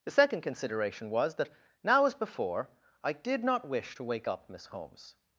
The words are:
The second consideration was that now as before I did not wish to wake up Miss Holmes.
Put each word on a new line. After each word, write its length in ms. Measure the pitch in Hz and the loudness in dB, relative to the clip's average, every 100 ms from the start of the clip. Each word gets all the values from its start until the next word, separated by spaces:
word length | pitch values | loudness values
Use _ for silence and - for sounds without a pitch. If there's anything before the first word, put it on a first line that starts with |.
The 60 | - | 4
second 300 | - 285 185 | 6 6 4
consideration 680 | 147 131 127 110 104 - 110 | -4 -4 -4 0 -2 -4 -2
was 260 | 113 151 | 0 0
that 140 | 156 143 - _ _ | 0 -4 -4 _ _
now 220 | 185 269 | 4 6
as 80 | 277 | 4
before 560 | - 220 - 98 90 131 _ _ _ | 0 -6 -2 -2 -2 -6 _ _ _
I 100 | 143 | -6
did 300 | 147 247 262 | -4 -4 -2
not 240 | 247 254 147 | 0 0 0
wish 280 | 127 - | -4 -4
to 80 | - | -10
wake 260 | 120 117 113 | -4 -2 -2
up 240 | 92 - | -4 -8
Miss 180 | 92 - | -16 -12
Holmes. 480 | 98 78 - - _ _ | -10 -10 -16 -20 _ _